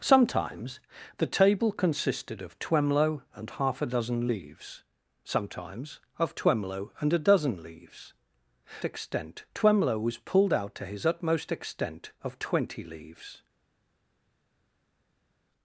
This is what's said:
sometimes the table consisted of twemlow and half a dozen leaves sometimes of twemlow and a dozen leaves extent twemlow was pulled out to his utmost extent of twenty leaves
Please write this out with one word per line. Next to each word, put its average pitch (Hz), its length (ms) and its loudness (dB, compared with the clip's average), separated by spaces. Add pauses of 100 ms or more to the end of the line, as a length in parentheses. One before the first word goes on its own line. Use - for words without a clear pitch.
sometimes 127 760 4 (380)
the 156 100 0
table 202 440 4
consisted - 720 -2
of - 160 -12
twemlow 147 640 2 (140)
and 104 120 -8
half 135 360 -2
a - 20 2
dozen 120 420 0
leaves 90 600 -6 (400)
sometimes 101 760 -4 (200)
of - 180 -2
twemlow 101 640 0
and 151 120 2
a 170 60 2
dozen 147 420 4
leaves 82 520 -16 (720)
extent - 720 -6
twemlow 196 440 4
was 117 200 -2
pulled 190 360 2
out 104 220 -4
to 98 100 -8
his 101 180 -8
utmost 165 460 0
extent - 600 -6 (100)
of - 160 -8
twenty - 460 -2
leaves 80 580 -14 (2250)